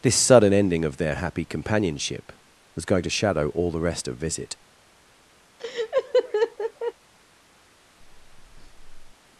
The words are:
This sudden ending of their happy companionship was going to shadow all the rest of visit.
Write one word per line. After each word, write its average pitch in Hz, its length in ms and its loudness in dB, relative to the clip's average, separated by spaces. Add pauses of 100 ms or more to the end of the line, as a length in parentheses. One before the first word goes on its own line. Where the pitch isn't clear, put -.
This 127 140 4
sudden 107 360 8
ending 95 320 2
of 71 140 -4
their 78 160 -2
happy 82 320 -4
companionship 85 840 -4 (420)
was 90 120 -8
going 92 180 2
to 78 60 -4
shadow 80 400 0
all 87 200 -2
the 80 100 -4
rest 82 280 -4
of 62 100 -6
visit. - 400 -8 (4000)